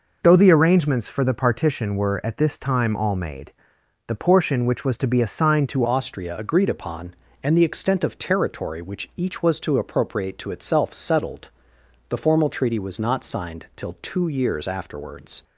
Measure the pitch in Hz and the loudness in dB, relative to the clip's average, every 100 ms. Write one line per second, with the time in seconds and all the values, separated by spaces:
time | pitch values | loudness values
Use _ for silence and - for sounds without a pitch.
0 | _ _ 170 175 196 156 165 185 147 127 | _ _ 6 8 8 8 6 4 4 0
1 | - - 131 120 123 117 160 - 104 101 | 0 0 0 2 0 2 0 0 -2 0
2 | 101 101 113 - 151 - 139 127 113 107 | 0 0 -4 -2 -2 -2 -2 0 0 0
3 | 107 95 82 67 69 _ _ _ _ _ | -2 -2 -4 -8 -14 _ _ _ _ _
4 | - 113 - 185 - 127 120 123 135 - | -8 -4 4 4 4 0 0 0 -2 -2
5 | 123 123 110 - 156 151 139 131 117 127 | 0 0 0 0 2 2 0 0 0 0
6 | - - 87 85 104 170 185 104 87 82 | -2 -6 -8 -8 0 0 0 -2 -6 -8
7 | 90 - _ _ 139 165 165 - - 190 | -12 -16 _ _ 0 2 2 0 0 0
8 | 123 - - 196 135 - 87 80 87 101 | -2 -4 -2 0 0 -4 -8 -6 -8 -10
9 | - - 180 - 170 156 - 135 - 139 | -10 -6 -6 0 0 0 0 -2 0 -2
10 | 117 110 95 - 104 90 - 156 120 - | -2 -4 -6 -8 -10 -6 0 0 0 -2
11 | - 160 76 65 - _ _ _ _ _ | 0 0 -2 -10 -18 _ _ _ _ _
12 | _ 120 156 160 151 - 127 113 95 90 | _ -2 2 2 2 0 -2 -2 -4 -4
13 | 110 127 - 104 87 82 - - 90 - | -2 -2 -4 -6 -6 -10 -14 -12 -12 -8
14 | - 185 170 139 123 80 92 95 - 73 | -6 -4 -2 -2 -2 -2 -4 -6 -8 -12
15 | 73 71 71 - _ | -12 -14 -12 -12 _